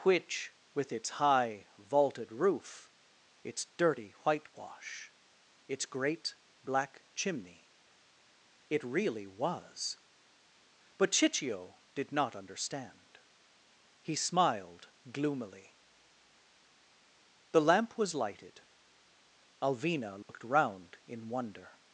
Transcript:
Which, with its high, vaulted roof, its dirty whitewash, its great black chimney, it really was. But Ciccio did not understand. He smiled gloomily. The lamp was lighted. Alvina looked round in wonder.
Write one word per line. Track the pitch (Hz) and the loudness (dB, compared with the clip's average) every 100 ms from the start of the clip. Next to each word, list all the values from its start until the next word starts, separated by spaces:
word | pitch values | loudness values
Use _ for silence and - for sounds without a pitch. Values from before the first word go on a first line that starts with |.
Which, | 190 175 - - - _ _ | 4 4 0 -8 -8 _ _
with | 147 135 | -6 -4
its | 117 - - | -6 -6 2
high, | 147 135 117 104 - - | 6 6 4 -4 -16 -20
vaulted | 101 143 139 120 110 | 0 4 4 0 -10
roof, | 113 190 139 - - - _ _ _ _ _ | 2 2 2 -6 -18 -20 _ _ _ _ _
its | 120 - - - | -10 -8 -10 2
dirty | 170 127 101 - | 2 2 -8 -4
whitewash, | 156 151 - - - - - - - _ _ _ _ _ - | 0 0 -4 -16 -16 -14 -12 -12 -14 _ _ _ _ _ -10
its | 135 | -6
great | - 131 139 165 - - _ _ | -6 -2 -2 -2 -8 -10 _ _
black | - 131 139 - _ | -2 0 -2 -10 _
chimney, | - 196 151 90 87 _ _ _ _ _ _ _ _ _ _ _ | -4 -4 -4 -8 -20 _ _ _ _ _ _ _ _ _ _ _
it | 147 | -2
really | 123 147 208 107 98 | 0 0 0 -4 -10
was. | 95 151 143 - - - - _ _ _ _ _ _ _ _ _ - | -4 -4 -4 -10 -10 -8 -8 _ _ _ _ _ _ _ _ _ 0
But | - | 2
Ciccio | - 311 - 139 98 92 - _ | 4 4 2 -4 -6 -8 -18 _
did | - 135 | -8 -2
not | 147 127 | 0 -2
understand. | 101 95 95 - 143 113 92 - - _ _ _ _ _ _ _ _ | -4 -14 -10 -8 -8 -10 -18 -20 -20 _ _ _ _ _ _ _ _
He | - 151 | -6 -4
smiled | - 175 165 110 90 85 - _ 127 | 0 4 4 4 -8 -18 -20 _ -10
gloomily. | 123 147 139 104 98 - - _ _ _ _ _ _ _ _ _ _ _ _ _ _ _ _ _ | -2 0 0 -6 -12 -20 -20 _ _ _ _ _ _ _ _ _ _ _ _ _ _ _ _ _
The | 165 | 4
lamp | 156 185 226 - | 8 6 4 -2
was | 202 | -2
lighted. | 156 107 95 92 - _ _ _ _ _ _ _ _ _ _ | 0 -4 -6 -20 -20 _ _ _ _ _ _ _ _ _ _
Alvina | 139 127 156 160 107 98 | -2 0 0 -2 -4 -10
looked | - - | -14 -14
round | 113 143 131 95 87 - - | 2 4 4 -2 -16 -20 -14
in | 117 113 | -12 -6
wonder. | 123 117 98 90 - _ | -6 -6 -10 -18 -20 _